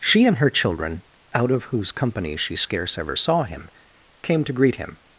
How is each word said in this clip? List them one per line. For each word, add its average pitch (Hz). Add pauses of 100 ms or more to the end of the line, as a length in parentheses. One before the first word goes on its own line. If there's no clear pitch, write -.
She 226
and 208
her 135
children 82 (280)
(out 123
of 127
whose 110
company 98
she -
scarce -
ever 76
saw 160
him) 80 (520)
came 160
to 139
greet 127
him. - (200)